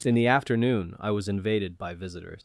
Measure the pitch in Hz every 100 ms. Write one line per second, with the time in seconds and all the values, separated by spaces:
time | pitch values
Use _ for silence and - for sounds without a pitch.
0 | 127 117 120 135 - 117 123 117 90 -
1 | 104 104 98 101 101 107 95 87 87 87
2 | 92 87 85 85